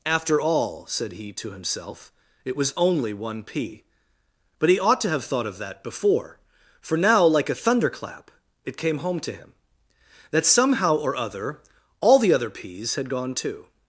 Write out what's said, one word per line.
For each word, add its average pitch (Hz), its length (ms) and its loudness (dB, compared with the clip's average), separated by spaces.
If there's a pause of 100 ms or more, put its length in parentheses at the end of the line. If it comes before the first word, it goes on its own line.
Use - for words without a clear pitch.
"After 160 360 0
all," 120 460 -2
said 110 260 -6
he 101 200 -12
to - 180 -10
himself, 95 600 -10 (320)
"it 127 140 -4
was 139 180 0
only 170 380 2
one 110 300 -8
pea." - 420 -8 (720)
But 156 120 2
he 190 100 6
ought 214 220 2
to 220 80 -2
have 147 140 -2
thought 120 220 -2
of 95 140 -8
that 98 240 -12
before, 117 560 0 (400)
for - 180 -2
now 196 260 4
like 156 280 4
a 131 40 0
thunderclap, 175 760 -2 (320)
it 139 140 -10
came 160 200 -2
home 180 220 -4
to 123 120 -8
him, 87 200 -18 (800)
that 160 160 2
somehow 220 500 4
or 135 200 -2
other 113 440 -6 (400)
all 254 180 8
the 214 140 4
other 123 160 2
peas 101 460 -10
had 131 160 -6
gone 127 240 -4
too. 101 320 -8 (240)